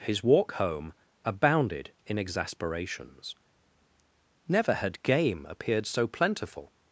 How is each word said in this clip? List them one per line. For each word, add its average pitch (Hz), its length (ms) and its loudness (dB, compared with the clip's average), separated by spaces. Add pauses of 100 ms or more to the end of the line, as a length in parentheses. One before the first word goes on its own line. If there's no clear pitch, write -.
His 104 200 -2
walk 151 300 6
home 80 400 -4 (300)
abounded 113 680 2 (160)
in 104 100 -2
exasperations. 85 1160 -6 (1120)
Never 190 240 2
had 95 300 -2
game 127 460 2
appeared 107 400 -2
so 117 180 0
plentiful. 113 640 -2 (200)